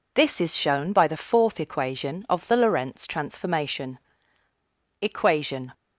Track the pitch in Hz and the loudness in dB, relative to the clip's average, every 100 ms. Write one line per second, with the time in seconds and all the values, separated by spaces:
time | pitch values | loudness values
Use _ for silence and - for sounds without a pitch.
0 | _ - 302 - 170 - 156 139 160 202 | _ 2 2 2 -2 0 0 0 2 4
1 | 156 156 - 233 226 - 156 - 131 131 | 4 0 0 2 2 0 -6 -2 -4 -4
2 | 139 139 - 175 - 240 226 151 131 - | -6 -6 -2 -4 2 2 4 2 -2 -8
3 | - 160 147 - 180 165 143 - 131 127 | -8 -6 -6 -6 -4 -2 -2 -6 -8 -10
4 | _ _ _ _ _ _ _ _ _ _ | _ _ _ _ _ _ _ _ _ _
5 | 214 - 202 156 143 135 127 - _ | -6 0 2 2 -2 -8 -8 -16 _